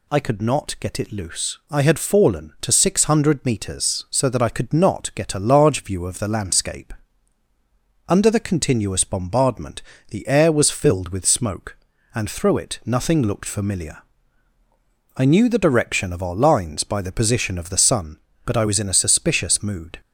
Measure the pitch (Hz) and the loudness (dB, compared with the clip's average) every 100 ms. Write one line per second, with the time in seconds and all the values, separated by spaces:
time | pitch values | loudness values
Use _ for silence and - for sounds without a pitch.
0 | _ 147 - 104 110 139 - - 107 - | _ -2 -2 -2 0 -2 -4 -10 -8 -6
1 | 117 104 80 - - - _ 147 139 147 | -8 -8 -10 -8 -8 -10 _ 2 2 2
2 | - 202 170 82 78 - - - 196 - | 2 4 4 2 -10 -12 -2 2 2 2
3 | - 151 147 139 127 107 - 71 - - | 2 4 4 2 -2 -4 -6 -6 -4 -4
4 | - - 135 117 113 - 127 151 185 - | -6 -2 0 0 0 -2 -2 2 2 0
5 | - - 104 98 107 143 151 127 - 92 | -8 -8 -8 -4 4 6 6 2 -6 -6
6 | 90 90 104 110 95 - - 73 - - | -6 -6 -4 -4 0 -2 -2 -12 -14 -18
7 | _ _ _ _ _ _ _ _ _ _ | _ _ _ _ _ _ _ _ _ _
8 | - 175 214 208 - 170 - 120 101 92 | 0 4 4 2 -2 -2 0 0 0 -2
9 | - 98 90 120 131 107 73 - - - | -2 -4 -2 2 0 0 -12 -14 -18 -20
10 | - 104 - 139 165 151 143 - 147 95 | -12 -10 0 4 4 4 0 2 0 2
11 | 87 92 - - 113 82 - - _ _ | -4 -4 -2 0 -2 -4 -12 -20 _ _
12 | _ 117 104 - 202 127 - - - 123 | _ -8 -6 -2 0 0 -4 -10 -4 -2
13 | - 165 110 98 - - 101 95 78 - | 0 0 0 -2 -6 -4 -4 -4 -8 -14
14 | _ _ _ _ _ _ _ _ _ _ | _ _ _ _ _ _ _ _ _ _
15 | _ - 135 175 240 226 170 120 - - | _ 0 4 4 4 4 4 2 0 -4
16 | 95 87 90 90 147 135 82 76 - 104 | -4 -6 -6 2 4 4 0 -8 -6 -6
17 | 90 - 110 120 - 90 82 92 - 120 | -4 -2 0 0 -2 -6 -4 0 2 0
18 | 78 80 _ _ - 113 107 101 98 87 | -4 -16 _ _ -4 0 0 0 0 0
19 | 104 - 175 - 95 - 104 95 80 - | 2 0 0 -2 -2 -4 -4 -8 -12 -18
20 | _ | _